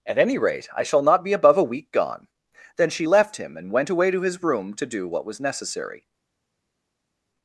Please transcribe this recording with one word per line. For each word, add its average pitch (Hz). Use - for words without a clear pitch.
At 110
any 214
rate 90
I -
shall 143
not 170
be 196
above 160
a 185
week 123
gone." 67
Then 170
she 160
left 202
him, 73
and 90
went 127
away 185
to 185
his 180
room 107
to 139
do 104
what 80
was 104
necessary. 92